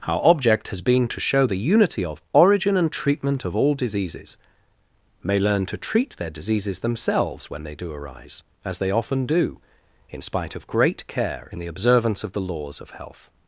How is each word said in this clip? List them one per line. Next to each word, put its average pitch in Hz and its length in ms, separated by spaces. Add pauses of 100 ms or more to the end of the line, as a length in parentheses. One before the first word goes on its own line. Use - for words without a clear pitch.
Our 85 160
object 131 460
has 92 120
been 123 280
to - 100
show 135 260
the 101 180
unity 180 400
of 78 200 (100)
origin 196 420
and 170 160
treatment 143 540
of 90 100
all 139 200
diseases, 101 600 (880)
may 98 140
learn 98 300
to 101 100
treat - 400
their 82 140
diseases 98 480
themselves 117 720
when 76 100
they 76 140
do 82 180
arise, 71 480 (240)
as 95 140
they 95 100
often 120 380
do, 139 320 (500)
in 71 140
spite - 320
of 87 100
great 127 400
care 80 460
in 87 80
the 87 80
observance 110 560
of 98 80
the 95 160
laws 76 320
of - 120
health. - 380 (180)